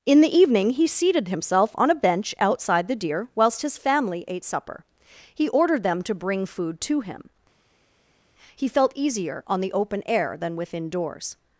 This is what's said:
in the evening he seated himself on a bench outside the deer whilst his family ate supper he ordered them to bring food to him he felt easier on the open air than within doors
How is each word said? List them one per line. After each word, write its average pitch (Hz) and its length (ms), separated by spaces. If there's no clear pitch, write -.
in 285 160
the 311 140
evening 247 360
he 294 160
seated 339 400
himself 185 480
on 269 160
a 339 40
bench 190 440
outside 185 480
the 262 80
deer 185 400
whilst 226 260
his 294 160
family 254 500
ate 180 180
supper - 420
he 302 140
ordered 302 340
them 180 200
to 214 120
bring 190 300
food 165 360
to 294 200
him - 280
he 269 120
felt 269 280
easier 220 520
on 185 120
the 190 120
open 202 340
air 151 340
than 170 160
within 165 340
doors 170 460